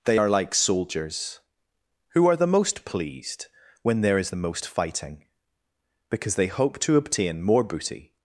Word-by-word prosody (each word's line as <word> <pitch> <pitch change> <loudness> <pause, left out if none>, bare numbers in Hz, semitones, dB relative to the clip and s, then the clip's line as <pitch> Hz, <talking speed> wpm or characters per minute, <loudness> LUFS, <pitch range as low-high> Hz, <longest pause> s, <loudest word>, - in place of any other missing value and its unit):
They 115 -2 +4
are 105 -1 +4
like 100 -3 +1
soldiers, 85 -5 0 0.7
who 170 +1 +6
are 175 - +5
the 175 +1 +3
most 195 +2 +2
pleased, 70 -6 -7 0.4
when 115 -1 +1
there 100 -2 +3
is 95 0 0
the 95 - -7
most 85 -1 -4
fighting, 75 +1 -5 0.9
because 105 -3 -2
they 95 -1 +2
hope 135 +7 -1
to 155 -2 +4
obtain 90 - 0
more 110 +6 +4
booty 85 -7 -8
100 Hz, 160 wpm, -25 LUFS, 85-125 Hz, 0.9 s, who